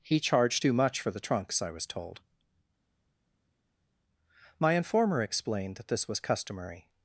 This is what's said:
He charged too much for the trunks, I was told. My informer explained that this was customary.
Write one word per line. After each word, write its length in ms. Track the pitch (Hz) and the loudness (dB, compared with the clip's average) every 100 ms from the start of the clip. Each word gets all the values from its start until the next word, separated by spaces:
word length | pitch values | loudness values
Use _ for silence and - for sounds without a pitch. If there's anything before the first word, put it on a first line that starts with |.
He 180 | - 156 | 0 0
charged 440 | - 135 120 - | 4 4 4 4
too 120 | 143 | 2
much 280 | 123 135 - | 4 2 0
for 140 | 117 | -6
the 80 | 98 | -6
trunks, 420 | - 113 95 - | -2 -2 -2 -6
I 100 | 90 | -6
was 160 | 82 - | -8 -10
told. 340 | 95 87 87 _ _ _ _ _ _ _ _ _ _ _ _ _ _ _ _ _ _ _ _ _ _ - _ | -10 -10 -14 _ _ _ _ _ _ _ _ _ _ _ _ _ _ _ _ _ _ _ _ _ _ -20 _
My 160 | 156 | 4
informer 480 | 170 165 220 226 147 | 4 2 2 4 2
explained 540 | 107 - - 104 95 95 | 0 -4 -2 -4 -4 -8
that 120 | - | -4
this 200 | 113 - | -4 -2
was 120 | 104 | -6
customary. 680 | - 110 - 98 90 85 _ _ | -2 -2 -2 -10 -10 -12 _ _